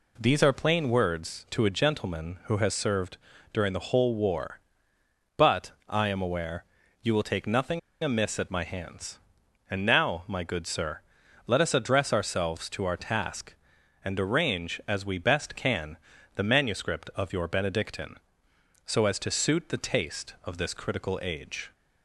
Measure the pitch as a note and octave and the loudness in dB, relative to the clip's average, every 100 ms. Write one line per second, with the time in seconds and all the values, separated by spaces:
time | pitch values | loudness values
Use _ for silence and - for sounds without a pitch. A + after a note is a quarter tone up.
0 | _ - A2+ D3 D3+ - D#3 E3+ C#3 A#2+ | _ 0 2 6 6 6 2 2 2 4
1 | F#2+ E2+ E2 - - - G#2 F#2 D3 D3+ | 4 0 -6 -12 -6 2 2 4 2 2
2 | G2 E2 E2 F#2 - G#2 G#2 - A2 G2 | -6 -6 -6 -10 -2 0 2 0 0 0
3 | F2+ - - - - A2+ G2+ F#2+ - B2+ | -2 -10 -20 -20 -6 -2 0 -2 0 2
4 | B2 A2 G#2 E2 B1 - _ _ _ _ | 2 2 0 0 -6 -12 _ _ _ _
5 | _ _ _ - D3 F#2 - _ - G#2+ | _ _ _ 4 6 6 -4 _ -4 0
6 | G#2+ G2 F#2 F2 E2 E2+ _ _ _ _ | 2 2 0 -2 -4 -6 _ _ _ _
7 | A#2 G#2+ - G2+ G#2+ A#2 - E3+ _ _ | 2 2 2 -2 2 0 0 -6 _ _
8 | D#3 A2+ G#2 - F#2 F2+ E2 F#2+ D#2+ - | -2 0 0 -2 -4 -4 -4 -8 -10 -12
9 | - - _ _ _ _ _ F#2+ G2+ C#3+ | -14 -16 _ _ _ _ _ -2 4 4
10 | D3+ E2+ - F#2+ E2+ F2+ E2 - D#2+ D#2+ | 4 -4 -4 -6 -2 -4 -4 -4 -4 -6
11 | _ _ _ - - B2 E3 C#3 A2 C3+ | _ _ _ -18 0 2 4 0 4 2
12 | C#3 A2+ - G2 E2+ D#2+ - - F#2 F2 | 4 0 0 -2 -2 -4 -8 -4 -2 -4
13 | - A2 - - - _ _ _ _ _ | -2 -2 -2 -8 -16 _ _ _ _ _
14 | G2 G2 F#2+ C3+ E3 F2+ E2+ - - G2+ | -4 -2 0 0 0 -2 -4 -8 -4 -4
15 | G2+ F#2 A2 D3 - - C3 G2+ D2+ D#2 | -2 0 2 2 0 -2 0 0 -4 -14
16 | - - - - G#2 C3+ C3 F#2 - E2 | -20 -20 -10 -4 4 4 2 -4 -4 -6
17 | - - G2 F#2+ E2+ F#2+ G2 G2+ G#2 - | -6 -6 -4 -2 0 0 0 0 -2 -6
18 | D#2 - _ _ _ _ _ _ - - | -12 -14 _ _ _ _ _ _ -2 2
19 | G#2 G2 - - - D#3+ - A#2+ - B2 | 2 2 -2 0 2 2 0 -6 0 0
20 | D2+ - - - - F2 F2 - - G2 | 0 -8 -12 -12 -10 -4 -4 -4 -6 -4
21 | - F#2+ F#2 D2+ - - - _ _ _ | -4 -4 -4 -6 -8 -12 -12 _ _ _